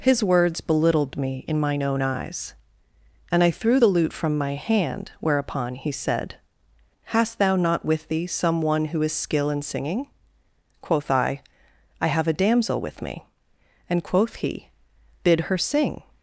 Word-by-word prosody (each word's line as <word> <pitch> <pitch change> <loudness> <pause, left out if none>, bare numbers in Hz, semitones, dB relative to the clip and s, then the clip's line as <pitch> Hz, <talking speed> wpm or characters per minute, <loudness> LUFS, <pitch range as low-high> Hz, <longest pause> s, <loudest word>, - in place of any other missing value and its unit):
His 260 -3 +4
words 175 -3 +3
belittled 155 -3 +2
me 130 -1 -4
in 155 -1 0
mine 145 -1 0
own 135 -1 -1
eyes 135 -1 -4 0.8
and 175 +1 +5
I 175 - +6
threw 230 - +2
the 240 -4 +7
lute 170 -5 +2
from 155 -2 -2
my 140 -1 -2
hand, 165 - -1
whereupon 140 -4 -1
he 140 +3 -5
said, - - -2 0.7
"Hast 230 0 +1
thou 190 -2 +3
not 170 -2 +1
with 155 0 -1
thee 160 +2 -1
some 165 -2 0
one 155 0 +1
who 155 0 -2
is 155 0 0
skill 145 -1 +1
in 145 0 -2
singing?" 175 - -3 0.7
Quoth 150 -4 -1
I, 135 +1 +1 0.6
"I - - +3
have 160 0 0
a 160 - +3
damsel 220 +7 +2
with - - -8
me;" - - -9 0.6
and 175 -1 0
quoth 205 +5 +1
he - - -5 0.5
"Bid 170 -2 +5
her 185 +3 -1
sing." 295 - +1
160 Hz, 165 wpm, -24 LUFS, 145-180 Hz, 0.8 s, the